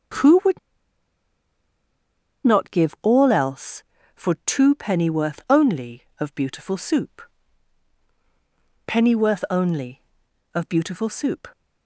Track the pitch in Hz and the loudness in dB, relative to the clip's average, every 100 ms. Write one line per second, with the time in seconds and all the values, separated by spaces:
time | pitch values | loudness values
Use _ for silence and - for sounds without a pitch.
0 | _ - 285 359 381 - _ _ _ _ | _ 2 6 6 4 -2 _ _ _ _
1 | _ _ _ _ _ _ _ _ _ _ | _ _ _ _ _ _ _ _ _ _
2 | _ _ _ _ 240 208 - 185 160 - | _ _ _ _ 2 2 0 -2 -2 0
3 | 208 254 277 175 135 135 - - _ _ | 0 2 4 2 0 -6 -14 -14 _ _
4 | _ _ - 165 - - 277 285 - 175 | _ _ -4 -4 -4 2 2 2 -2 -2
5 | 165 156 151 147 - 285 285 139 120 120 | 0 -2 -4 -8 2 2 4 0 -8 -16
6 | _ _ 147 - 135 - - 185 - 294 | _ _ -10 -4 -6 -6 -8 -8 -2 -2
7 | 143 - - _ _ _ _ _ _ _ | -4 -14 -20 _ _ _ _ _ _ _
8 | _ _ _ _ _ _ _ _ - 226 | _ _ _ _ _ _ _ _ -6 0
9 | 233 226 214 208 - 185 180 160 123 127 | 0 2 0 -2 -4 -2 -2 -4 -8 -16
10 | _ _ _ _ _ 170 160 165 165 175 | _ _ _ _ _ -8 -2 -4 -4 -8
11 | 220 - 277 - - _ _ _ | -6 -4 -6 -6 -12 _ _ _